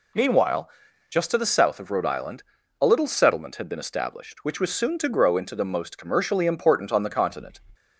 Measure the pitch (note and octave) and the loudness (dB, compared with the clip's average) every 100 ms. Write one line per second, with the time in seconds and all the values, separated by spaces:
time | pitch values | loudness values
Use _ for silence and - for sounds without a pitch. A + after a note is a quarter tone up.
0 | _ F#3 C4+ D#3+ F#2 C2 - _ _ _ | _ 0 2 4 2 -2 -6 _ _ _
1 | _ D#3+ - A3+ A3 - F2+ - F#2+ G2 | _ -4 0 -2 0 2 2 2 -4 -2
2 | D#2+ C2+ C#2 A2+ _ _ _ _ D3+ A#3+ | 0 -4 -6 -12 _ _ _ _ 4 4
3 | D4+ - C#3+ E2+ D2 - E2 E2 - E2+ | 2 2 2 2 -8 -10 -8 -8 -6 -4
4 | B1 - - - D3+ - F#3 - B3 E4+ | -6 -8 -18 -10 -10 -4 -4 0 -2 -2
5 | C#4+ F#3 G2+ F2+ F#2 G#2 G2 F2+ E2 - | -2 4 4 4 -2 -6 -2 -2 -6 -12
6 | E2+ B2+ - G3 E3+ E3 E3 C#3 G2+ G#2+ | -2 -2 0 0 0 2 2 2 2 0
7 | G#2 - F2+ - G1+ - - - _ | 0 -2 -2 -4 -16 -20 -20 -20 _